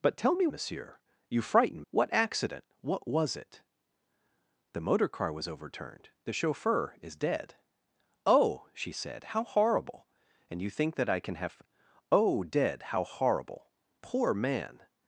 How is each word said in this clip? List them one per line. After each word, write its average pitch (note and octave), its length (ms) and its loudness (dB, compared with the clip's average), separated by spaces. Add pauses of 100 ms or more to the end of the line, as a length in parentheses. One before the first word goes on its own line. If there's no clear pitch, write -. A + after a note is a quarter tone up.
"But - 160 4
tell B3+ 160 4
me F4+ 180 2
Monsieur! - 480 -10 (280)
You A#2 140 2
frighten! A3 480 4
What - 220 2
accident? B2+ 500 -2 (160)
What - 300 -4
was D#3 280 0
it?" - 280 -14 (1120)
"The E2+ 80 -6
motor A2+ 260 2
car E2+ 240 -4
was D#2 160 -6
overturned. - 640 -12 (140)
The A2+ 100 -6
chauffeur D#3 680 -2
is E2 160 -14
dead." - 380 -4 (720)
"Oh," A3 480 4
she - 180 -10
said, - 400 -10
"how A3+ 100 -2
horrible! G#3 640 0 (440)
And F2 100 -6
you G2+ 80 -2
think D#3 280 -2
that A#2 120 0
I F#2 100 2
can F2+ 180 -6
have - 260 -6 (500)
Oh, E3+ 320 4
dead, G2 480 0
how F#2 120 2
horrible! - 680 -2 (320)
Poor A3 320 0
man!" G#2 480 -4 (240)